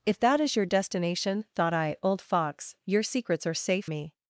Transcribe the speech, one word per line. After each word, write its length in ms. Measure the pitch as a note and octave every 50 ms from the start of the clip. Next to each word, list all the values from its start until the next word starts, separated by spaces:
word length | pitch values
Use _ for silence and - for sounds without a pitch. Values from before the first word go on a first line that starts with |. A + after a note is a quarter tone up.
| _
"If 140 | G#3+ G#3+ _
that 220 | A#3+ A#3+ C#4 D4
is 140 | D4+ C#4 -
your 100 | A3+ G3
destination," 800 | F3+ G3 F#3+ G3 - - F#3 F3 E3+ F3 - - G3 G3 G#3 A3 _ _
thought 220 | - E3+ E3 E3+
I, 200 | E3 D#3+ D3+ D3 -
"old 220 | - F#3+ G3 F#3 -
fox, 520 | - G3 F3 D#3+ D3 C#3+ - - - - _ _
your 160 | F#3 F#3+ G#3 A3
secrets 420 | - - B3+ A#3 - E3+ D#3 -
are 80 | E3+ D#3+
safe 320 | - - - F#3 F#3+ - -
me." 260 | D#3 D3+ D3 D#3 _ _ _